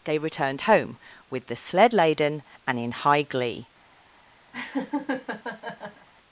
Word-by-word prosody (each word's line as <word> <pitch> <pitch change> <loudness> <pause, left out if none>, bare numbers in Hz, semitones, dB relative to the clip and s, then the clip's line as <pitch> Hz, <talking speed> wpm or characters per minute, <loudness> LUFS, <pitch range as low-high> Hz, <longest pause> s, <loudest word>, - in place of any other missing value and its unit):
They 155 -1 0
returned 150 -4 -3
home - - +4 0.3
with 130 -1 -7
the 120 - -7
sled 220 - +5
laden 155 -5 +3 0.2
and 125 -3 -1
in 120 0 -5
high 145 +4 +3
glee. 130 -4 -5
145 Hz, 105 wpm, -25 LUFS, 130-155 Hz, 0.3 s, sled